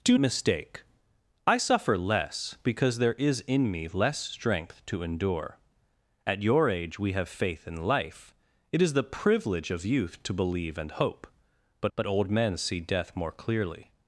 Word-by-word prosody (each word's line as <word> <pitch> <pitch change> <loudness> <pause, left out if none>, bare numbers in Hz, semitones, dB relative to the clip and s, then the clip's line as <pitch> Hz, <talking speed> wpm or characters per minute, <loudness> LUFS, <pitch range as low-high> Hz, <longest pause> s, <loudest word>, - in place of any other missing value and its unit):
"Do 250 0 +8
mistake! - - +1 0.6
I 235 - +8
suffer 240 - +3
less 95 +4 -1
because 125 0 +2
there 120 -1 +4
is 135 -1 +1
in 130 -3 +2
me 80 -2 -5
less - - +1
strength - - -3
to 85 - -4
endure. 85 +3 -3 0.7
At 95 +2 0
your 150 +9 +5
age 85 -2 -3
we 100 -1 -1
have 90 -2 -2
faith 90 -4 -4
in 80 - -9
life; 80 - -1 0.4
it 160 +3 +4
is 165 -6 +4
the 140 - +3
privilege 205 - +1
of 90 +2 -4
youth 115 -8 0
to 105 - -2
believe 90 -4 -2
and 75 -2 -6
hope, - - -2 0.5
but - - -1
but - - -1
old 100 0 +1
men 110 -3 +2
see 85 +2 -1
death 85 -1 -2
more 85 -4 -4
clearly. 110 -7 -4
100 Hz, 170 wpm, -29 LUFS, 85-130 Hz, 0.7 s, Do